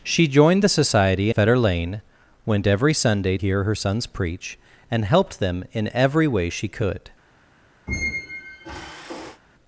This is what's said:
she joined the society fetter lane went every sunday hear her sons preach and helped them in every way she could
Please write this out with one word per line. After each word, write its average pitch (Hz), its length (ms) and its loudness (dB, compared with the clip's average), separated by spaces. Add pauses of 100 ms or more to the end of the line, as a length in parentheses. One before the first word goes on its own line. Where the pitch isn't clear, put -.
she - 240 2
joined 151 360 6
the 202 60 4
society 98 600 2
fetter 113 280 4
lane 95 440 0 (440)
went 104 220 0
every 107 260 2
sunday 98 440 0
hear 98 280 0
her 104 120 0
sons 104 300 -2
preach - 520 -8 (320)
and 113 140 -2
helped 165 340 0
them 92 340 -4
in 107 220 -4
every 139 320 2
way 95 240 0
she - 180 -8
could - 420 -6 (2500)